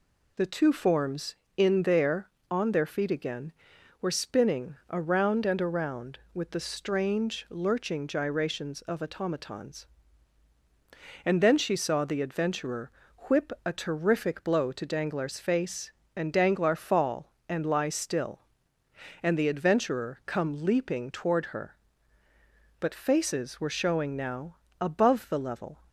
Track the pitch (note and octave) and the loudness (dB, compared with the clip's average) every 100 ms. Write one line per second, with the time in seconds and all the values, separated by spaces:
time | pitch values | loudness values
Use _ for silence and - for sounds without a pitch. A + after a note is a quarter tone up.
0 | _ _ _ - F#3+ - D#4 - F#3+ D#3+ | _ _ _ -4 -4 4 4 4 2 2
1 | C#3 C#3+ - - _ - F#3+ F#3+ F3+ E3+ | 0 -4 -10 -14 _ 2 4 4 4 4
2 | C#3+ F3 - _ _ F3+ A3 F3+ D3+ - | 4 0 -6 _ _ -2 2 2 0 -2
3 | G3+ D3+ C#3 A#2+ D3 _ _ - - _ | -2 -2 -4 -8 -10 _ _ -20 -20 _
4 | F#3 - - B3+ A#3 C3+ B2+ C#3+ _ F3+ | -4 -2 0 2 2 0 -6 -16 _ -6
5 | D#3+ F3+ G3+ A3 G3+ F#3 F3 E3+ D3+ B2 | 0 2 2 2 0 0 0 -2 -4 -6
6 | B2 C3+ _ F3+ E3 E3+ - - - G3 | -12 -16 _ -8 -6 -6 -6 -10 -4 -2
7 | G3 G#3 A3+ - - E3+ F3+ A#3+ - D#3 | 0 0 -2 -6 -10 -4 0 0 -2 -4
8 | C#3+ D#3 D3 D3 D#3 - C#3+ C3+ - D#3+ | -4 -4 -2 0 -2 -4 -8 -10 -8 -8
9 | D#3 - F#3+ D3+ - A2 B2+ - - _ | -8 -6 -6 -6 -8 -12 -12 -16 -20 _
10 | _ _ _ _ _ _ _ _ _ - | _ _ _ _ _ _ _ _ _ -20
11 | - - - F3+ G#3 D4 - F#3+ - D3+ | -20 -6 0 6 6 6 2 -2 0 0
12 | D3 D3 C3+ D3 F3 F3+ C3 A#2+ B2 _ | 0 -2 -2 0 -2 -2 -6 -6 -8 _
13 | _ _ - C4+ D4 - F3 E3+ - D#3 | _ _ 2 2 2 -6 -6 -4 -6 0
14 | F3 A3+ F#3+ - - D#3+ C3 C3 D3 D#3 | 2 2 0 -4 0 2 2 -4 -4 -2
15 | D#3 C#3+ C3+ - - E3+ F3+ - - _ | -2 -4 -6 -6 0 0 0 -8 -14 _
16 | _ - D#3 F#3 F#3 F#3+ E3 D#3+ - F#3 | _ -6 0 4 4 4 2 0 2 2
17 | C#3 A#2+ - _ - E3+ D#3 D3 D3+ - | 2 -2 -12 _ -6 -4 0 0 0 -4
18 | - E3+ C3 - _ _ _ _ _ - | -2 -2 -2 -8 _ _ _ _ _ -20
19 | - - E3+ D#3+ D3+ D3 F3 A3+ - B2+ | -20 -2 0 2 2 4 4 4 2 -4
20 | A#2 C3+ - G3+ D#3+ D3 E3+ B3 B3+ B2+ | -4 -10 -4 -2 0 0 2 2 0 -6
21 | B2 - F3 E3+ D#3 A2 - _ _ _ | -6 -4 0 0 0 -10 -10 _ _ _
22 | _ _ _ _ _ _ _ _ E3 - | _ _ _ _ _ _ _ _ -6 -4
23 | - D4+ D#4+ C#3+ B2 - D3+ - F3+ E3 | 2 2 2 -4 -4 -6 -4 -2 0 0
24 | C#3+ C#3 C3 B2+ D#3+ - _ _ F3+ D#3 | -2 -4 -6 -6 -10 -16 _ _ -6 4
25 | A3 B3+ - D3 C3 A#2+ - D3 _ | 4 4 0 -4 -4 -8 -10 -16 _